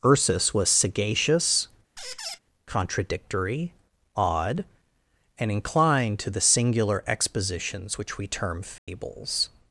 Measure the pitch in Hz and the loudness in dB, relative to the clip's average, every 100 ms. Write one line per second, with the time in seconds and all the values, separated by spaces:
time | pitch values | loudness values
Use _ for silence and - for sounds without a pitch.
0 | 131 139 - 90 - 104 90 - 101 101 | 6 4 4 2 2 2 2 2 2 0
1 | 104 110 - 165 - - - _ _ - | 0 0 2 2 2 0 -2 _ _ -16
2 | 523 - 762 719 _ _ - 107 92 - | -14 -12 -12 -14 _ _ -4 -2 0 -2
3 | 98 87 - 98 92 139 175 _ _ _ | -4 -6 -4 -4 -2 -4 -6 _ _ _
4 | _ - 92 82 87 170 - _ _ _ | _ 0 2 2 0 -4 -6 _ _ _
5 | _ _ _ - 113 104 - 160 160 139 | _ _ _ -4 -2 -2 0 4 4 4
6 | 117 104 - 101 - - 120 113 104 98 | 2 -2 -4 0 2 4 4 2 2 0
7 | - 110 - 117 98 87 - 101 92 - | -2 -2 -2 -2 -4 -4 -6 -8 -8 -8
8 | 104 - 98 - 95 87 98 - - 90 | -8 -8 -8 -6 -4 -6 -8 -14 -14 -10
9 | - - - - - _ _ | -12 -10 -8 -4 -4 _ _